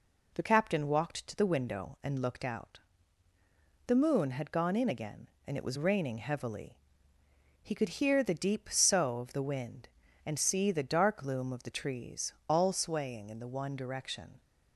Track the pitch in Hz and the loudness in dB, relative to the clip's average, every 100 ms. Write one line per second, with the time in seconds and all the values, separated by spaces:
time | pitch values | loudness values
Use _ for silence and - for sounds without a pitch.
0 | _ _ _ - 165 220 - 160 143 147 | _ _ _ -8 4 4 6 0 2 2
1 | 170 - - - 208 147 123 98 90 139 | 0 -8 -12 -2 2 2 0 -4 -6 -8
2 | 143 135 127 - 131 113 - - _ _ | -4 -2 -2 -2 -6 -6 -10 -20 _ _
3 | _ _ _ _ _ _ _ _ - 247 | _ _ _ _ _ _ _ _ 2 4
4 | 311 262 139 127 151 170 175 208 254 120 | 6 4 2 -2 -2 0 0 2 0 -2
5 | 107 107 - _ - 143 - 135 170 202 | -8 -10 -20 _ -8 -6 -4 -2 0 2
6 | 147 113 113 147 123 104 71 - _ _ | 0 -4 -4 -4 -4 -6 -12 -18 _ _
7 | _ _ _ _ _ _ - 208 220 - | _ _ _ _ _ _ -8 -2 -2 2
8 | 277 277 240 170 190 214 - - - 190 | 4 4 4 2 0 0 -2 4 6 6
9 | 139 120 123 139 135 135 117 120 - _ | 2 -2 -4 -4 -2 -4 -6 -12 -18 _
10 | _ _ - 151 - 190 202 160 131 160 | _ _ -6 0 2 2 2 0 0 4
11 | 202 - 139 131 127 123 - - 143 127 | 2 2 -4 -2 -4 -6 -8 -6 -6 -6
12 | - - - - - 156 190 185 - 160 | -8 -8 -8 -8 0 4 4 2 -2 -2
13 | 135 117 104 113 123 131 139 139 127 131 | -4 -8 -10 -10 -8 -6 -4 -4 -4 -6
14 | - - 87 - _ _ _ | -6 -10 -12 -20 _ _ _